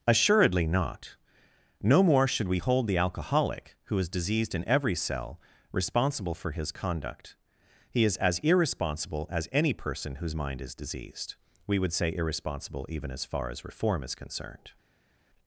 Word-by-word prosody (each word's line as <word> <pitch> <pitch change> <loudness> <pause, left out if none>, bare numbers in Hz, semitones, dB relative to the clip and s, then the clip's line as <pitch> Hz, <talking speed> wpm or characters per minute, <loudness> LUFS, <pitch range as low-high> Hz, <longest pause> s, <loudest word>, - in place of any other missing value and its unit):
Assuredly 115 - +6
not; 85 +2 -2 0.6
no 130 - +7
more 145 -8 +6
should 115 -6 0
we 90 0 +1
hold 125 +5 +2
the 95 -3 +1
alcoholic, 90 +1 0
who 100 - -1
is 90 -3 -1
diseased 105 +4 -1
in 85 - -3
every 130 -5 +3
cell, 65 -6 -4 0.3
responsible 100 - 0
for 85 -2 -6
his 80 -1 -4
conduct. 85 -3 -6 0.6
He 115 -2 +4
is 105 -4 +3
as 90 -2 +2
irresponsible 85 - +1
as 85 -2 -3
any 145 +1 +3
person 70 - -6
whose 80 0 -5
mind 70 -4 -4
is 65 -2 -8
diseased; - - -8 0.3
we 100 -1 +2
would 90 -3 -1
say 80 -1 +1
irresponsible 80 -5 -4
even 75 -4 -6
as 65 +1 -5
far 60 - -4
as - - -9
reform 100 -10 -2
is 60 - -5
concerned. - - -10
90 Hz, 160 wpm, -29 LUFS, 80-115 Hz, 0.6 s, no